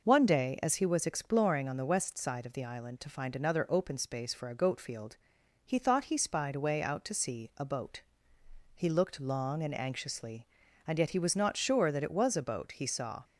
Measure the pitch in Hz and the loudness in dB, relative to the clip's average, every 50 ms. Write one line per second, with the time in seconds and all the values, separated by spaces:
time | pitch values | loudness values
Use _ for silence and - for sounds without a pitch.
0 | _ 220 254 294 277 202 165 139 127 131 - - - 160 - - 196 180 175 170 | _ 6 8 8 8 6 6 4 4 0 -2 -2 0 0 2 2 2 2 2 2
1 | - 170 - - - _ 226 226 220 196 156 139 135 135 131 131 131 139 175 190 | 0 -2 -4 -4 -2 _ 4 4 4 4 4 2 0 -2 -2 -2 0 0 0 0
2 | - - - - - 139 123 123 120 123 - 135 127 120 123 120 117 120 123 - | 0 -4 -8 -6 -4 -4 -4 -4 -8 -8 -8 -8 -8 -6 -8 -8 -8 -10 -12 -12
3 | - 143 - - 131 131 127 131 143 156 165 160 - - - 185 - - 151 - | -12 -12 -8 -6 -6 -4 -4 0 0 2 2 2 2 2 2 0 0 0 -6 -6
4 | - - - 120 120 123 - - 127 123 120 120 180 185 - - - - 120 110 | -6 -6 -6 -6 -6 -6 -6 -6 -6 -8 0 2 2 2 2 0 -8 -10 -10 -8
5 | 107 107 - _ _ _ _ _ _ _ _ _ _ - 254 247 - 262 247 277 | -10 -12 -14 _ _ _ _ _ _ _ _ _ _ -4 -4 0 2 4 2 2
6 | 269 - 320 294 - - - 160 147 139 139 139 143 151 151 151 - 135 147 - | 2 -2 -2 -2 -2 0 0 -2 -2 -2 -2 0 0 0 2 2 0 -2 -2 -4
7 | _ - 214 - - - 123 117 113 - _ - 139 139 143 131 107 - - - | _ -6 -4 -4 -4 -4 -6 -8 -10 -14 _ -10 -6 -4 -4 -4 -6 -8 -12 -18
8 | _ _ _ _ _ _ - _ - - - - - - - - 175 170 160 165 | _ _ _ _ _ _ -20 _ -18 -16 -16 -16 -18 -20 -8 -2 -2 2 4 4
9 | 190 - - - 135 131 135 135 131 131 143 160 160 147 139 - 127 131 131 - | 2 2 0 -8 -4 -2 -2 0 0 -2 -2 -2 -2 -2 -2 -2 -4 -4 -4 -6
10 | - 135 - - - 113 113 113 - _ _ _ _ _ _ _ _ - 156 156 | -6 -8 -8 -8 -8 -10 -12 -12 -14 _ _ _ _ _ _ _ _ -2 2 2
11 | 160 156 - 185 165 175 - 196 208 208 - - - - 262 254 185 156 143 143 | 2 2 2 0 2 2 2 2 2 2 0 0 0 2 4 4 4 4 2 0
12 | 143 - 156 185 233 262 226 165 127 - 113 85 - - - - 139 120 - - | -2 -2 0 2 2 2 2 0 -2 -2 -4 -4 -6 -8 -8 -6 -4 -4 -4 -4
13 | 127 113 95 85 - _ _ | -6 -6 -8 -10 -12 _ _